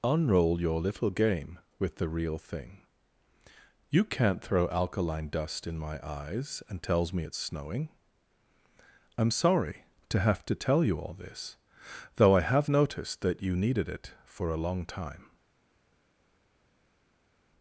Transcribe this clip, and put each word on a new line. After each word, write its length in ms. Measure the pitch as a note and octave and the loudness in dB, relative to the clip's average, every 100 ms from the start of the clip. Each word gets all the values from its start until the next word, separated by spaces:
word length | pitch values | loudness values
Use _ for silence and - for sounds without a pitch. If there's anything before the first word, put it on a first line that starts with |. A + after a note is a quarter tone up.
Unroll 560 | A#2+ D#3+ D3+ F#2 E2 E2+ | 2 2 4 6 6 2
your 220 | E2+ E2 | 0 0
little 300 | F2+ - G#2+ | -2 -2 -2
game 480 | F2+ A2 F2 D2 F2 _ _ | 2 2 2 -4 -16 _ _
with 200 | F#2 - | -4 -2
the 120 | E2 | -2
real 300 | E2 E2 D#2 | 0 -2 -4
thing. 480 | - D#2+ A#1+ G2 _ _ _ _ _ _ - - - _ _ | -6 -10 -10 -18 _ _ _ _ _ _ -20 -20 -20 _ _
You 140 | D#3 | 2
can't 400 | G#3+ - A2 F#2 | 2 2 2 2
throw 240 | - F#2 F2 | 0 2 2
alkaline 600 | F2 F2+ G2+ E2+ D#2+ D#2 | 0 -2 -2 -2 -2 -4
dust 380 | D#2+ D2+ - F2 | -4 -4 -8 -8
in 100 | D#2+ | -6
my 220 | D#2 D2+ | -6 -8
eyes 600 | D#2 D2 D2 G#2 C#3+ - - | -8 -10 -6 -6 -6 -12 -10
and 140 | F#2+ | -10
tells 320 | - E2+ F2 | -2 0 0
me 100 | F2+ | -4
it's 160 | D#2 - | -6 -8
snowing. 520 | - D#2+ C#2+ A2 D#3 _ _ _ _ _ _ _ _ _ - _ _ - | -8 -8 -6 -6 -6 _ _ _ _ _ _ _ _ _ -20 _ _ 0
I'm 140 | A2+ | 0
sorry 560 | A2 E3+ F#3 D#2+ - _ _ _ | 4 2 2 0 -8 _ _ _
to 100 | F#2+ | 2
have 260 | G#2 F#2+ - | 2 0 -2
to 80 | |
tell 300 | F#2+ - D3 | -2 2 2
you 160 | C3+ D#2 | 2 0
all 140 | E2 | -4
this, 420 | E2+ F#2 - - - _ _ - - - | -12 -14 -14 -16 -18 _ _ -18 -18 -16
though 220 | - G2+ F#2+ | 6 8 8
I 60 | |
have 280 | D#2+ C3 D3 | 4 2 4
noticed 540 | C#3+ D3 - - - | 2 2 0 -10 -2
that 180 | F#2+ F2 | -2 0
you 160 | F#2+ F2+ | 0 2
needed 320 | G#2+ A#2+ E2 | 2 0 -2
it 240 | D#2 - - _ | -6 -12 -20 _
for 240 | - F2 | -6 -2
a 80 | D#2+ | -2
long 260 | E2+ F#2 | -2 -4
time.' 460 | E2+ - D#2 D#2+ - _ _ _ _ _ _ _ _ _ _ _ _ _ _ _ _ _ _ _ _ _ _ _ | -6 -8 -10 -12 -20 _ _ _ _ _ _ _ _ _ _ _ _ _ _ _ _ _ _ _ _ _ _ _